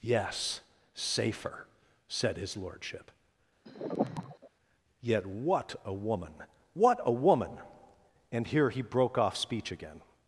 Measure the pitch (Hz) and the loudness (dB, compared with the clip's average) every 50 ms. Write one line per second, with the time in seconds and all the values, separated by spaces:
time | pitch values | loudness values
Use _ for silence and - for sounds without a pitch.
0 | - 113 117 110 98 95 - - - - - - - _ _ _ _ _ _ - | 2 2 2 2 2 0 -4 -4 -4 -4 -6 -8 -12 _ _ _ _ _ _ -6
1 | - - - - 110 113 - - - - - - - _ _ _ _ _ _ _ | -4 -2 0 2 0 0 0 -2 -6 -8 -8 -8 -16 _ _ _ _ _ _ _
2 | _ _ - - - 110 - - 98 95 - 104 92 87 - - - - - 95 | _ _ -4 0 0 0 0 -2 -6 -6 -6 -8 -8 -8 -10 -10 -10 -10 -10 -12
3 | - - _ _ _ _ _ _ _ _ _ _ _ - - - - - - - | -14 -18 _ _ _ _ _ _ _ _ _ _ _ -20 -12 -10 -6 -4 0 0
4 | - - - - - - - _ - - _ _ _ _ _ _ _ _ _ _ | 0 -2 -2 -8 -10 -10 -16 _ -20 -20 _ _ _ _ _ _ _ _ _ _
5 | - 117 113 104 92 98 95 107 127 165 190 165 - - - - - 104 95 98 | 0 2 2 2 2 -2 -8 -2 0 2 2 2 0 -4 -12 -10 -6 -6 -6 -2
6 | 101 110 110 95 85 78 76 - - - _ _ _ _ _ 165 214 247 240 240 | 0 0 0 0 -2 -10 -12 -16 -18 -20 _ _ _ _ _ 4 6 6 6 4
7 | - 127 117 120 135 190 175 127 95 71 - - - - - - - - _ _ | 2 0 2 6 6 6 6 6 4 -4 -6 -12 -16 -18 -20 -20 -20 -20 _ _
8 | _ _ _ _ _ _ - 117 113 - - 151 147 120 101 131 120 104 - 127 | _ _ _ _ _ _ -4 -4 -2 2 2 4 4 4 2 -2 -6 0 4 4
9 | 127 117 - 127 110 95 - - - - 123 110 - - 92 - - 78 76 80 | 4 4 4 2 2 2 2 -2 -4 -2 -4 -4 -4 -6 -10 -10 -12 -14 -14 -18
10 | - _ _ _ _ | -20 _ _ _ _